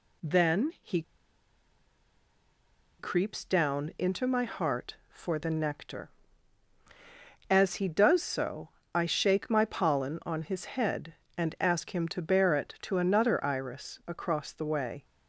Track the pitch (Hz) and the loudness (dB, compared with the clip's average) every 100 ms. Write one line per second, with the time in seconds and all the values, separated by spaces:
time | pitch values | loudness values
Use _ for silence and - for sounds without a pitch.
0 | _ _ 156 175 170 170 294 - - 175 | _ _ 0 4 4 4 0 -4 -4 -4
1 | 165 _ _ _ _ _ _ _ _ _ | -4 _ _ _ _ _ _ _ _ _
2 | _ _ _ _ _ _ _ _ _ _ | _ _ _ _ _ _ _ _ _ _
3 | - 175 214 - - 180 151 143 147 - | -2 0 0 -6 0 2 2 0 -4 -2
4 | 185 185 254 254 240 - 165 123 - - | -2 0 0 0 -2 -2 0 0 -4 -18
5 | _ - - 156 165 160 151 147 - - | _ -10 -4 -2 0 0 -2 -4 -10 -12
6 | - _ _ _ _ _ _ _ - - | -12 _ _ _ _ _ _ _ -20 -20
7 | - - - - - 190 196 - 190 156 | -20 -20 -20 -20 2 4 4 2 -2 4
8 | 214 349 - - 120 113 160 _ _ 175 | 6 4 0 -2 -2 -4 -12 _ _ -2
9 | 170 - 202 196 - 214 214 - 175 143 | 0 0 2 2 2 0 0 0 2 2
10 | 135 160 - 160 156 185 - - 208 113 | -2 -6 -4 -4 -4 -6 -6 -2 -2 -2
11 | 143 - _ - 165 - 180 170 - 180 | -8 -20 _ -4 -4 0 0 0 -2 -4
12 | 170 - 160 190 190 147 - - - 185 | -2 -4 0 2 4 2 -2 -14 -4 0
13 | 175 208 233 175 143 135 135 131 - - | 2 4 2 0 0 -4 -6 -10 -14 -14
14 | - 170 - 156 - - 151 151 123 95 | -10 -8 -2 -2 -4 -8 -2 -2 -2 -6
15 | _ _ | _ _